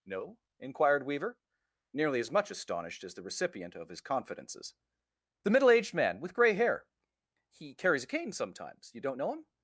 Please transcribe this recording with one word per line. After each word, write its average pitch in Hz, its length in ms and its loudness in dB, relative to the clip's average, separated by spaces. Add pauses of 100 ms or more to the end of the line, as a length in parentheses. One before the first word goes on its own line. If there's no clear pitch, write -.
"No?" 101 340 -8 (200)
inquired 139 460 2
Weaver, 143 340 -6 (540)
nearly 143 260 0
as 113 120 -4
much 202 200 2
astonished 87 520 -6
as 90 100 -10
the - 80 -14
recipient 92 540 -6
of 82 140 -12
his 85 120 -14
confidences. - 760 -8 (680)
"The 202 60 0
middle 254 200 8
aged 233 240 6
man, 107 260 2
with 165 140 -10
gray 233 200 6
hair. 196 340 0 (640)
He 143 260 -18
carries 151 280 2
a 135 40 -12
cane 311 240 -4
sometimes. - 600 -8
You 117 80 -12
don't 131 180 -4
know 180 160 -2
him?" 320 120 -12 (180)